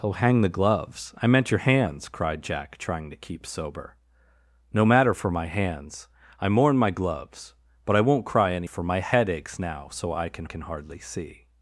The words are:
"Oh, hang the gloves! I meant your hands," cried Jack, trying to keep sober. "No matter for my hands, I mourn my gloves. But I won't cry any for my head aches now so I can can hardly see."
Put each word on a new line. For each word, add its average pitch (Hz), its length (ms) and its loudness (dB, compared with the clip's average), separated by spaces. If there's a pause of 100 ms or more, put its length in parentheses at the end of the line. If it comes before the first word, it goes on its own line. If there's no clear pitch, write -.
"Oh, 104 100 -4
hang 123 280 4
the 98 80 4
gloves! 95 720 -2
I 117 60 2
meant 127 240 2
your 104 80 2
hands," 120 500 0
cried 80 320 -4
Jack, 73 360 -8
trying 78 320 -6
to 71 60 -16
keep - 300 -14
sober. 76 500 -10 (800)
"No 107 120 4
matter 123 280 6
for - 180 -2
my 82 160 -4
hands, 82 600 -4 (320)
I 98 100 0
mourn 135 280 4
my 110 140 4
gloves. 85 640 -6 (300)
But 104 100 2
I 104 60 6
won't 127 240 4
cry 98 280 4
any 87 160 -4
for 87 180 -8
my 90 180 0
head 117 280 2
aches 80 300 -6
now 76 300 -8
so 87 240 -6
I 82 160 -4
can - 160 -12
can 80 180 -12
hardly 78 360 -12
see." - 500 -14 (140)